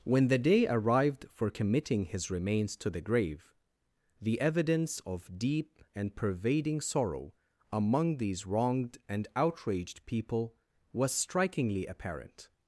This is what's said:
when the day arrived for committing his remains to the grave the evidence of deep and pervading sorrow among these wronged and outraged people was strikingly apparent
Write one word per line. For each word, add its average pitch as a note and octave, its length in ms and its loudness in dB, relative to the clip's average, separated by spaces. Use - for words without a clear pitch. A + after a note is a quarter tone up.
when C3 260 4
the C3 80 4
day F#3 300 4
arrived B2 600 2
for G#2+ 220 -2
committing G#2+ 560 0
his F2+ 260 -6
remains G2 460 0
to - 120 -4
the F2 120 -4
grave F#2 520 -2
the A2+ 200 0
evidence D#3+ 680 0
of F#2 300 -8
deep C#3+ 420 -2
and G2+ 200 -4
pervading C#3 680 -2
sorrow D#2 520 -2
among C3+ 460 2
these G2 280 -2
wronged A#2+ 520 0
and G2+ 280 -2
outraged A#2+ 680 -2
people A2+ 500 -4
was B2+ 200 0
strikingly C3 760 0
apparent D#2 640 -10